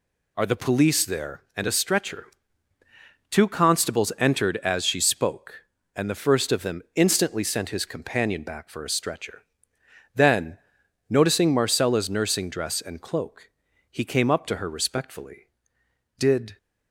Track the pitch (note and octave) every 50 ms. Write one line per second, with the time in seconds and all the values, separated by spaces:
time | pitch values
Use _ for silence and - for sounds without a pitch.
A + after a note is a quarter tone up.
0 | _ _ _ _ _ _ _ G2+ A2 G#2 A#2+ - - C3 B2 B2+ D3 D#3+ D3 -
1 | - - F#2 D#2 D2 C#2+ C#2+ - _ _ _ G#2 G2 A#2 - - - - F#3+ G3+
2 | - - - - - _ _ _ _ _ _ _ _ _ _ _ _ _ _ -
3 | - - _ _ _ _ - G3 G#3+ G#3+ - - F3 E3 E3 - - - A2 A#2
4 | G#2+ - - - B2 C3+ C3+ - G#2+ F#2+ F2 - - F#2 F#2 F#2 - - - F#2
5 | - - - _ B2+ F#2+ D#2 - _ - - - _ _ _ _ _ _ _ -
6 | G2+ G2+ G2+ - - C#3+ C3+ B2+ - - B2 F#2 - G2 E2+ F2 - _ _ D#3+
7 | E3+ F#3+ - - F3 - - A2 G#2 - - A2 G2 - - F#2+ - _ - E2+
8 | E2 - - B2 A#2 G#2+ F#2+ E2 D2+ - D#2 D2+ - - - D#2+ D2+ - - -
9 | - F2+ D#2+ - - - - - _ _ _ _ _ _ _ _ _ _ - -
10 | _ _ _ B2 C#3+ D3 B2 G2 E2 D#2+ F2 _ _ _ _ _ _ _ _ _
11 | _ _ A2 C#3 D#3 E3 - - F3 E3 C#3 B2 A#2 A2 - - C3+ B2 B2 A2+
12 | G2 F#2+ G2 G#2+ G#2+ - - G#2 F#2 F2 - F2+ E2 D#2 - - - F2+ E2+ E2
13 | - - - D#3+ G#2+ - _ - - _ _ _ _ _ _ _ _ _ _ -
14 | A#2+ - - C3 A#2+ B2+ D3 D3+ - - G#2+ F2 G2+ E2+ D#2 D#2 - - - B2+
15 | B2+ - - - C#2 C2+ - - _ _ _ _ _ _ _ _ _ _ _ _
16 | _ _ _ _ C3 C3+ C3+ B2 A#2 G#2 F#2+ _ _ _ _ _ _ _